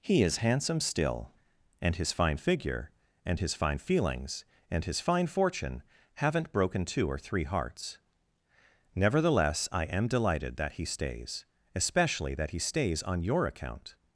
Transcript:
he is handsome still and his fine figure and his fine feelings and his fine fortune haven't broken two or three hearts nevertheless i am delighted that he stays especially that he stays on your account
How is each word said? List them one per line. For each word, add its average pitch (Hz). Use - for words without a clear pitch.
he 175
is 82
handsome 139
still 62
and 85
his 82
fine 80
figure 71
and 87
his 90
fine 73
feelings 69
and 85
his 87
fine 175
fortune 147
haven't 151
broken 92
two 90
or 69
three 90
hearts 71
nevertheless 107
i 85
am 92
delighted 90
that 73
he 82
stays 60
especially 95
that 76
he 87
stays 95
on 90
your 127
account -